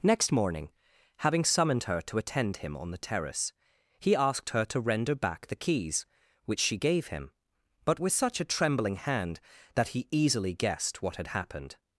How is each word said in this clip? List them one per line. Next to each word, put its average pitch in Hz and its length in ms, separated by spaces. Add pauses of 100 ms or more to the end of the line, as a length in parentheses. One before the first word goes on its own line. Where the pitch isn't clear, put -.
Next 220 280
morning, 87 400 (460)
having 165 260
summoned 156 400
her 85 180
to - 160
attend 110 400
him 73 180
on 80 160
the 87 60
terrace, - 560 (460)
he 196 160
asked 135 340
her 110 160
to - 140
render 117 340
back 92 340
the - 80
keys; 101 500 (400)
which 107 140
she - 180
gave 156 300
him, 71 240 (540)
but 165 140
with 180 140
such - 280
a 170 60
trembling 120 500
hand 92 440 (340)
that 120 160
he - 200
easily 120 440
guessed - 480
what 92 160
had 82 100
happened. 76 480 (240)